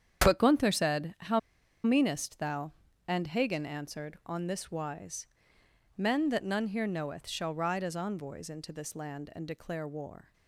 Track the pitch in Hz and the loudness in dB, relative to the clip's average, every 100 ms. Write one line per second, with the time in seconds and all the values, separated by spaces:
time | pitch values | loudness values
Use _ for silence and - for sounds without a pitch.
0 | _ _ 190 190 240 294 226 - 160 151 | _ _ 6 8 8 8 4 4 2 2
1 | 160 - - 226 _ _ _ _ 226 269 | -2 -10 0 0 _ _ _ _ 4 4
2 | 247 143 - - 151 147 147 - _ _ | 4 2 -6 -4 -4 -2 -6 -12 _ _
3 | - 180 165 190 262 160 143 147 147 156 | -2 -2 0 0 0 0 -4 -6 -8 -8
4 | 151 - - 170 175 190 - 160 151 151 | -10 -12 -8 -4 -2 -4 -4 -6 -4 -6
5 | - - - _ _ _ _ _ _ - | -10 -12 -14 _ _ _ _ _ _ -2
6 | 208 269 311 233 190 202 220 214 214 170 | 2 2 2 0 0 -2 0 -2 0 -2
7 | 147 - - - 165 156 170 190 180 170 | -4 -6 -8 -6 -4 -2 0 0 -2 -2
8 | 196 190 143 - 160 156 151 156 151 156 | -4 -4 -6 -10 -10 -10 -10 -10 -10 -8
9 | 151 143 147 - 160 156 - 165 151 151 | -8 -8 -10 -8 -8 -8 -6 -6 -4 -6
10 | 143 - - _ | -8 -12 -20 _